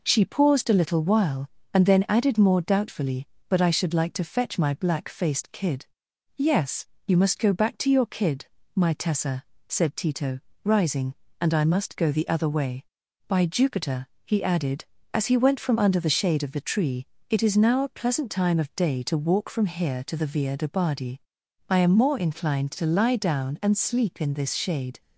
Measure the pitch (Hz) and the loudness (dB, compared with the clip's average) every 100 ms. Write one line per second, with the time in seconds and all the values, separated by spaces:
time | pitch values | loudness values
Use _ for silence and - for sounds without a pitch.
0 | - - 185 - 285 285 - 196 165 165 | 0 0 0 4 4 4 2 2 2 0
1 | 160 220 175 135 143 - - 190 185 190 | 2 2 0 -2 -8 -14 0 4 6 4
2 | 196 214 277 220 196 185 175 196 208 - | 4 2 2 4 4 4 2 0 0 -6
3 | 135 127 - - _ 180 180 165 175 165 | -4 -4 -8 -20 _ 2 2 2 0 0
4 | 165 - 175 - 247 - 147 143 180 165 | -2 -4 -4 -4 -2 0 -2 0 -2 -2
5 | - - 165 139 - - 190 131 - _ | -6 -4 -2 -2 -8 -6 -4 -4 -8 _
6 | _ _ _ - 285 254 139 - - - | _ _ _ -4 0 0 -2 -8 -12 -14
7 | - 180 190 - 208 185 214 - 269 269 | 0 2 2 0 0 0 -2 -2 0 2
8 | 233 - 185 139 - _ _ - 170 156 | 0 -2 -2 -2 -10 _ _ 0 0 0
9 | 170 147 143 131 _ - _ - 160 - | -2 -2 -4 -6 _ -20 _ -2 -2 -2
10 | 165 143 139 131 - - 202 214 165 139 | -6 -4 -6 -6 -12 -8 0 2 0 -2
11 | 131 - - - 170 156 151 180 - - | -6 -8 -20 -4 0 2 2 0 -4 -2
12 | 160 147 165 165 156 151 135 127 _ _ | 0 0 -2 -2 0 -2 -4 -6 _ _
13 | _ _ _ 185 175 - 262 180 147 127 | _ _ _ 0 0 0 0 0 -4 -6
14 | 131 _ _ 208 185 175 135 143 - - | -8 _ _ -2 0 0 -2 -4 -10 -20
15 | _ - - 247 262 277 - 220 208 180 | _ -4 0 2 2 0 0 2 2 2
16 | 160 - 190 156 139 143 - - 156 127 | 0 0 0 0 -2 -6 -4 -2 -2 -2
17 | - - _ 220 220 202 220 262 269 - | -8 -20 _ 0 2 4 4 2 -2 -4
18 | 240 247 247 190 180 165 147 - 170 127 | -4 -2 -4 0 2 2 -2 -2 -2 0
19 | 127 151 156 196 - - 196 165 165 127 | -2 -2 0 0 -2 -2 -2 0 -4 -4
20 | 127 156 156 147 139 139 151 190 170 139 | -6 -4 -2 -2 -2 -2 -4 -2 -2 -2
21 | 127 131 _ _ _ _ _ 185 180 196 | -6 -10 _ _ _ _ _ 2 4 4
22 | 269 269 170 - 160 139 139 - 160 170 | 4 0 -2 -2 -2 -2 -4 -2 0 2
23 | 233 254 180 139 131 143 208 208 - 240 | 0 0 0 -2 -4 -2 0 0 -2 -2
24 | 220 - 143 143 139 - - 151 127 - | -2 -2 -4 -2 -4 -4 -4 -4 -4 -10
25 | _ | _